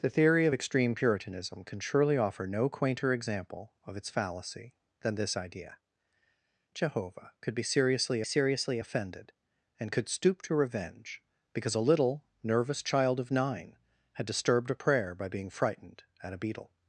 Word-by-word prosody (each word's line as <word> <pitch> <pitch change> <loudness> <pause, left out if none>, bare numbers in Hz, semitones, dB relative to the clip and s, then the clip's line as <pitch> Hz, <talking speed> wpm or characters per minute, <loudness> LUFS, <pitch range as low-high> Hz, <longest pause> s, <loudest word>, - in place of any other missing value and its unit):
The 130 - +2
theory 160 +2 +6
of 150 - +4
extreme 125 -2 +2
Puritanism 95 -5 -1
can 100 - -11
surely 145 +5 +3
offer 95 -5 -1
no 110 +8 +1
quainter 130 -2 0
example 105 -4 -5
of 105 -1 -12
its 100 - -7
fallacy 110 +3 -6 0.3
than 110 -3 -1
this 105 -2 -1
idea 90 -3 -9 1.0
Jehovah 90 +1 -4
could 125 - -4
be 120 - -3
seriously 130 -3 +3
seriously 135 -2 +1
offended, 95 -5 -6 0.4
and 110 -2 -7
could 125 - -1
stoop 185 0 +2
to 160 - -2
revenge, 120 - -2 0.3
because 115 - -2
a 110 - +1
little, 140 +2 +4 0.2
nervous 120 +5 +1
child 130 -1 +2
of 125 - -5
nine 130 -1 -1 0.4
had - - -6
disturbed 120 +1 +2
a 135 - 0
prayer 120 -12 +2
by 95 +2 -7
being 95 0 -7
frightened - - -4 0.2
at 90 - -9
a 95 - -9
beetle. 110 -1 -7
120 Hz, 160 wpm, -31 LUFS, 100-135 Hz, 1.0 s, theory